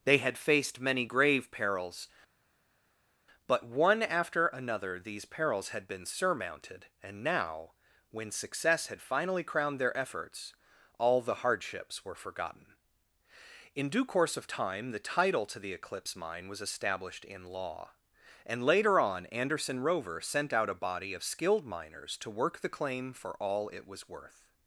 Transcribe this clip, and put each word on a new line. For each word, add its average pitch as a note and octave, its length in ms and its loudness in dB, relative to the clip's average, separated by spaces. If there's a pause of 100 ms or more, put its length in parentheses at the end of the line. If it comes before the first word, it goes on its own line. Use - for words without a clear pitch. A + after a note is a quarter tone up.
They C#3 140 8
had B2+ 200 2
faced D3 420 2
many B2+ 260 0
grave C3 480 2
perils, F#2+ 560 -2 (1400)
but B2 180 4
one E3+ 380 4
after E3+ 460 2
another G#2 520 -4
these G#2 240 -8
perils B2 440 0
had G2+ 200 -8
been F#2 180 -8
surmounted, F#2 800 -4 (160)
and G2+ 220 -10
now, E2 480 -2 (380)
when A2 200 -6
success - 560 0
had - 160 -10
finally E3+ 400 0
crowned D3 380 -2
their B2 160 2
efforts, - 580 -6 (440)
all B2 220 6
the A2+ 220 -2
hardships G#2 640 -2
were F#2 100 -8
forgotten. - 600 -8 (1000)
In C#3+ 140 0
due A#3 160 2
course E3+ 320 4
of C3+ 100 -6
time A2 460 -2
the G#2+ 80 -2
title F3 460 4
to - 120 -12
the G2 140 -6
Eclipse - 420 -8
Mine F2 320 -8
was G2+ 140 -8
established F#2+ 640 -4
in F#2 220 -14
law, F2+ 440 -8 (560)
and A#2+ 180 -2
later F#3+ 360 8
on F#2 260 2
Anderson C3 540 -2
Rover B2+ 400 0
sent - 320 0
out A2 180 4
a F#2+ 40 -2
body F#2 400 -2
of F2 100 -8
skilled F#3 400 2
miners D#2+ 540 -10
to A#2 120 -8
work B2 300 0
the - 80 -4
claim C3 440 -4
for - 260 -8
all G#2 300 0
it F#2 200 -12
was F#2+ 200 -12
worth. - 440 -16 (140)